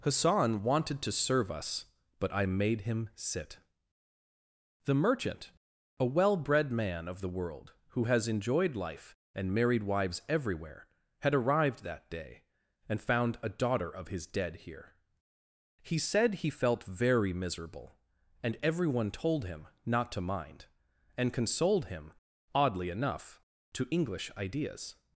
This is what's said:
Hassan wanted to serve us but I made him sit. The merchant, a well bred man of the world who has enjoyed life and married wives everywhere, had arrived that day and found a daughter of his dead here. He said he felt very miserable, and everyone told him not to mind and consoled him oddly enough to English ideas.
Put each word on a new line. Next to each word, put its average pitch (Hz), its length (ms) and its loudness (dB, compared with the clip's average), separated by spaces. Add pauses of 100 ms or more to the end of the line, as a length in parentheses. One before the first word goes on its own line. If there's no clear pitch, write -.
Hassan 139 600 4
wanted 139 400 0
to 107 80 -2
serve 113 400 2
us - 340 -6 (340)
but - 140 -2
I 101 120 2
made 101 360 2
him 110 340 -4
sit. - 420 -8 (1300)
The 139 100 2
merchant, 165 600 0 (460)
a 131 60 4
well 185 320 4
bred 143 340 2
man 92 360 -2
of 92 120 -8
the 92 160 -4
world 85 380 -6 (140)
who 123 160 0
has 113 240 4
enjoyed 120 480 0
life 85 400 -8 (180)
and 95 220 -2
married 120 260 4
wives 98 480 0
everywhere, 92 580 -4 (320)
had 143 140 2
arrived 139 500 2
that 82 280 -8
day 73 320 -10 (440)
and 107 140 -2
found 120 400 2
a 113 80 -2
daughter 120 400 0
of 85 200 -10
his 92 180 -6
dead 87 300 -4 (100)
here. 78 260 -16 (880)
He - 160 -2
said 208 380 4
he 151 160 -2
felt 120 320 2
very 104 500 2
miserable, 82 580 -6 (520)
and 117 180 -2
everyone 147 500 2
told 156 340 -2
him 78 220 -10 (180)
not 120 260 0
to 98 100 -4
mind 87 440 -6 (500)
and 123 180 0
consoled 156 540 0
him 78 280 -10 (380)
oddly 98 380 2
enough 90 500 -4 (340)
to 127 160 -2
English 143 480 -2
ideas. 104 580 -6 (240)